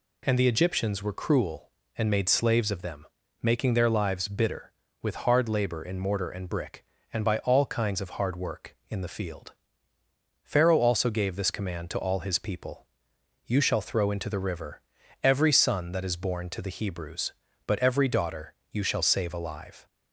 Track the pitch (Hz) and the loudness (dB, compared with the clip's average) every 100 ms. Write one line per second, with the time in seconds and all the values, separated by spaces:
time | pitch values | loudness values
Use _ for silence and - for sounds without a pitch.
0 | _ _ - 127 127 113 170 - 110 98 | _ _ 0 4 4 4 2 2 -2 -2
1 | 101 98 - 143 92 78 - _ _ - | -4 -6 2 2 2 -4 -12 _ _ -2
2 | 110 104 95 - 117 117 104 95 87 76 | 2 2 2 2 4 2 2 -4 -6 -10
3 | 76 _ _ _ 113 120 131 120 117 110 | -18 _ _ _ 0 2 2 4 4 4
4 | 101 92 104 101 110 78 - _ _ _ | 2 -2 -4 0 0 -2 -12 _ _ _
5 | 110 - - 123 117 107 98 82 78 95 | -6 -2 2 2 2 0 0 -4 -6 -4
6 | 98 101 87 92 90 95 73 - _ _ | -2 -2 -2 -6 -4 -4 -4 -12 _ _
7 | _ 113 107 107 - 131 143 - 107 95 | _ -2 0 0 2 2 2 0 -2 -2
8 | 98 - 98 87 90 78 - _ _ 101 | -6 -2 -4 -2 -6 -6 -14 _ _ -4
9 | 90 - 90 73 - _ _ _ _ _ | -4 -4 -6 -8 -16 _ _ _ _ _
10 | _ _ _ _ _ 147 165 160 120 117 | _ _ _ _ _ 4 6 6 4 4
11 | 123 107 98 90 98 - 98 87 85 - | 0 0 -2 0 -4 -2 -4 -4 -4 -2
12 | 92 95 92 87 - 90 80 76 _ _ | 0 0 -2 -4 -4 -6 -6 -12 _ _
13 | _ _ _ _ - 127 135 113 - 113 | _ _ _ _ 0 2 4 0 0 0
14 | 104 101 107 98 95 85 76 - _ _ | 2 0 -2 -2 -2 -4 -8 -12 _ _
15 | _ _ 135 135 156 143 - 98 87 92 | _ _ 2 4 4 4 2 0 -2 -4
16 | 92 87 92 90 90 - 92 - 104 87 | -4 -2 -2 -2 -4 -6 -6 -4 -4 -4
17 | 76 78 - _ _ _ - 104 127 123 | -10 -8 -8 _ _ _ -4 2 2 2
18 | 135 113 85 80 78 _ _ 104 98 95 | 2 2 0 -6 -10 _ _ -4 -2 0
19 | - - 87 87 82 76 78 - _ _ | 0 0 -2 -4 -6 -8 -12 -18 _ _
20 | _ | _